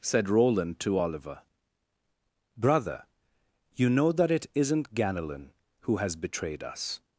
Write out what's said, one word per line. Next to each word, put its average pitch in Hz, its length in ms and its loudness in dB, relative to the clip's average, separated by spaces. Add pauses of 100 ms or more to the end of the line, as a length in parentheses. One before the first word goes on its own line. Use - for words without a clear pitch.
Said 104 280 0
Roland 101 500 2
to 98 180 0
Oliver, 78 460 -4 (1120)
"Brother, 113 480 0 (720)
you 127 140 2
know 143 220 4
that 165 200 2
it 160 220 0
isn't 143 400 0
Ganelon 82 560 -4 (320)
who 110 160 0
has 92 180 -2
betrayed 80 480 -8
us. - 380 -10 (160)